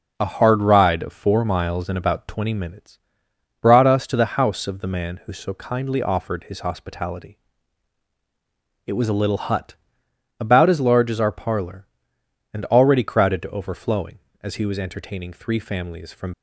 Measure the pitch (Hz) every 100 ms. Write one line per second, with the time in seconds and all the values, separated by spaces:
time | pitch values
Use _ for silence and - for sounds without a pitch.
0 | _ _ 104 - 110 107 101 101 90 85
1 | 85 - 104 110 113 92 85 87 90 92
2 | 87 80 - - 107 107 85 101 _ _
3 | _ _ _ _ _ _ 117 120 131 131
4 | - 117 113 - 127 95 - 95 95 92
5 | 85 87 - 98 - 95 - 127 135 131
6 | - 92 - 90 - 95 90 - - -
7 | 90 87 101 - _ _ _ _ _ _
8 | _ _ _ _ _ _ _ _ - 104
9 | 113 101 104 101 - 107 - - _ _
10 | _ _ _ _ 110 123 175 160 123 120
11 | 120 113 107 - - 110 87 98 _ _
12 | _ _ _ _ _ 107 - 120 135 135
13 | 110 113 98 92 - 101 98 87 - 104
14 | 87 - _ _ 101 - 104 98 92 -
15 | - 95 90 - - 113 - 95 87 85
16 | 82 - 92 87